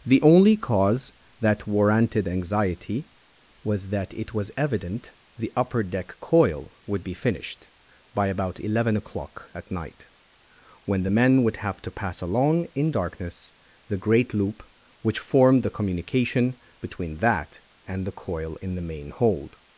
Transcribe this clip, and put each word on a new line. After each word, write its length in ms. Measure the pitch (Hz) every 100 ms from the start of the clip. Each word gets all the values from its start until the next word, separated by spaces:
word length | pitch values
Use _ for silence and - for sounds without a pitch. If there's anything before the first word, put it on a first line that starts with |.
The 180 | 123 135
only 340 | 151 175 202 214
cause 560 | - 104 98 127 - _ - _
that 260 | 110 104 -
warranted 600 | 104 104 110 113 110 92
anxiety 840 | 92 87 104 101 85 - 110 - _ _ _ _ _
was 260 | - 104 98
that 260 | 101 92
it 180 | - 110
was 160 | 110 101 -
evident 560 | 147 107 90 110 - _ _ -
the 160 | 110
upper 280 | - 127 120
deck 320 | 98 95 - -
coil 520 | - 165 123 73 - _ -
would 160 | 101
be 100 | 92
finished 560 | 87 127 90 - - - _ _ _ _
by 100 | 107
about 340 | 98 95 95 -
eleven 380 | 101 110 113 107
o'clock 540 | - 95 69 - -
at 160 | 87 -
night, 400 | 90 78 _ - _ _ _ _ _ - -
when 180 | - 98
the 80 | 92
men 340 | 104 127 131
would 140 | 117 -
have 260 | 104 -
to 80 | -
pass 300 | - 95 87
along 460 | 87 110 143 165 170 139
in 160 | 156
darkness 600 | 120 85 - 87 - - _ _ _ _
the 80 | 98
great 360 | 107 113 123
loop 300 | 107 98 - - _ _ _
which 180 | 110 -
formed 460 | - 139 127 131
the 60 | 107
communication 840 | - 104 87 - 131 120 131 123 127 _ _
between 360 | 113 - 85 78
that 440 | 113 95 76 - _ _
and 220 | - 95 92
the 60 |
coil 420 | - - 82 80 -
in 160 | 95 90
the 120 | 85
main 220 | 78 71
hold. 480 | - 117 82 73 - _